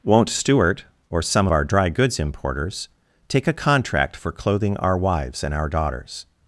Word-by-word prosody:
Won't 110 Hz, +1 st, +5 dB
Stewart, 135 Hz, -3 st, +2 dB, 0.2 s
or 85 Hz, 0 st, -1 dB
some 95 Hz, +4 st, +2 dB
our 75 Hz, -2 st, +3 dB
dry 95 Hz, +5 st, +2 dB
goods 125 Hz, +9 st, +1 dB
importers, 75 Hz, -2 st, -5 dB, 0.4 s
Take 135 Hz, +4 st, 0 dB
a -, -, +5 dB
contract 140 Hz, -, +1 dB
for -, -, -7 dB
clothing 100 Hz, 0 st, -1 dB
our 95 Hz, 0 st, +1 dB
wives 85 Hz, -9 st, -2 dB
and 75 Hz, -, -4 dB
our 75 Hz, +1 st, -2 dB
daughters? 80 Hz, 0 st, -5 dB
95 Hz, 165 wpm, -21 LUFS, 75-110 Hz, 0.4 s, Won't